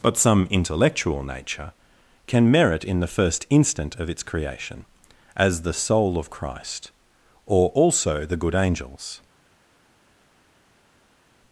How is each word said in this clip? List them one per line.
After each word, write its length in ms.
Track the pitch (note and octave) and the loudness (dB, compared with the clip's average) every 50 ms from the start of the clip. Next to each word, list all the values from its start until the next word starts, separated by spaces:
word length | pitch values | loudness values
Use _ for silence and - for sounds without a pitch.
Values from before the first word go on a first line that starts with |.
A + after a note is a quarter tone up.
But 160 | - - - | 2 0 0
some 300 | - - A#2+ G#2+ G2 F#2 F2 | 4 4 4 6 4 4 4
intellectual 720 | G2+ F#2+ F2 - D#2 E2 A#2+ D#3 - - - F2+ D2 C#2+ C2+ | 2 0 0 0 2 2 2 2 2 -2 -4 -2 -4 -4 -6
nature 500 | C2+ C2 B1+ C2+ - - - C#2+ - _ _ _ _ _ _ _ _ _ _ _ | -10 -12 -12 -12 -12 -12 -12 -12 -16 _ _ _ _ _ _ _ _ _ _ _
can 260 | - - A#2+ A#2 A#2 | 0 2 4 6 6
merit 320 | C3 E3 E3+ G#2 D#2+ D#2 - | 6 6 4 4 2 -2 -2
in 180 | G2 F#2+ F2+ | -2 -2 -2
the 120 | F2 E2 - | -2 -2 0
first 320 | - G2 E2+ - - - _ | 0 0 0 0 -2 -2 _
instant 460 | C#3 D3+ C#3+ - - - D2+ D2 - | 4 4 4 4 0 -4 -6 -8 -6
of 120 | - E2+ D#2+ | -8 -8 -8
its 140 | E2 - - | -6 -8 -8
creation; 600 | - - E2 D#2 C#2+ C2 - - - - - - _ _ _ _ _ _ _ _ _ _ | -8 -6 -6 -6 -6 -8 -12 -14 -14 -14 -16 -20 _ _ _ _ _ _ _ _ _ _
as 280 | - G2 G2 F2+ D#2+ E2 | 0 0 2 0 0 -4
the 100 | F2 D#2 | -6 -4
soul 440 | - - - A2 A2 G#2+ F#2+ F2 | -4 -2 0 2 2 2 0 0
of 120 | E2 D#2 - | -2 -6 -6
Christ, 640 | - - - C#2 C2 - - - - - - - _ _ _ _ _ _ _ _ _ _ _ | -12 -10 -10 -10 -10 -12 -14 -14 -14 -14 -16 -20 _ _ _ _ _ _ _ _ _ _ _
or 240 | - G#2 F#2 F#2 F2+ | 0 2 2 2 2
also 540 | - C3+ D#3+ F3 - - - G2 D2+ D2+ D2+ | 4 2 2 4 2 0 -2 -2 -2 -2 -2
the 120 | D#2+ F2+ | -4 -4
good 180 | D#2+ E2+ E2 E2 | -2 -2 0 0
angels. 680 | F#2+ F#2+ F#2 F2 - C2+ B1+ C#2 - - - - - _ _ _ _ _ _ _ _ _ _ _ _ _ _ _ _ _ _ _ _ _ _ _ _ _ _ _ _ _ _ _ _ _ _ _ _ _ _ _ _ _ _ _ _ _ _ | 2 2 2 0 -2 -4 -14 -16 -16 -16 -16 -16 -18 _ _ _ _ _ _ _ _ _ _ _ _ _ _ _ _ _ _ _ _ _ _ _ _ _ _ _ _ _ _ _ _ _ _ _ _ _ _ _ _ _ _ _ _ _ _